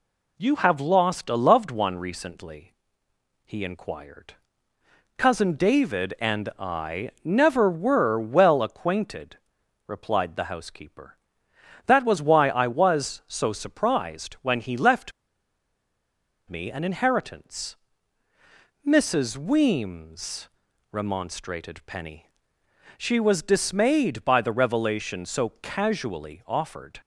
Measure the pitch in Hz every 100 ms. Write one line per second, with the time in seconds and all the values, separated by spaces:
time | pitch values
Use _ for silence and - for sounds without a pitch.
0 | _ _ _ _ 220 294 185 151 143 190
1 | 180 165 - 120 131 247 190 117 98 90
2 | 90 85 92 85 87 76 76 _ _ _
3 | _ _ _ _ _ 107 92 90 - 78
4 | 71 69 - _ _ _ _ _ _ _
5 | _ - 262 240 196 147 185 285 226 98
6 | 95 - 113 104 101 - 95 85 80 85
7 | 117 _ 156 214 311 254 202 165 214 277
8 | 123 113 110 143 185 143 110 _ 170 202
9 | 190 82 76 - _ _ _ _ - 101
10 | - 104 90 80 85 87 - - 76 -
11 | 71 _ _ _ _ _ - - - 269
12 | 240 185 147 156 139 123 123 123 185 156
13 | 131 - _ - 123 104 - - 226 254
14 | 85 80 - - 131 123 120 120 202 254
15 | - _ _ _ _ _ _ _ _ _
16 | _ _ _ _ _ 85 92 127 175 180
17 | 254 240 - - _ - - - _ _
18 | _ _ _ _ _ - _ _ 285 302
19 | - 160 120 123 160 302 285 156 101 85
20 | 80 80 - - - _ _ _ _ 107
21 | 104 95 87 - - 85 - 80 - 92
22 | 80 78 _ _ _ _ _ _ - -
23 | - 240 214 185 - 196 - 190 233 311
24 | 220 113 - 127 113 110 127 117 113 107
25 | - 95 90 - 117 _ - - 214 196
26 | 120 82 78 82 - 123 160 - 69 -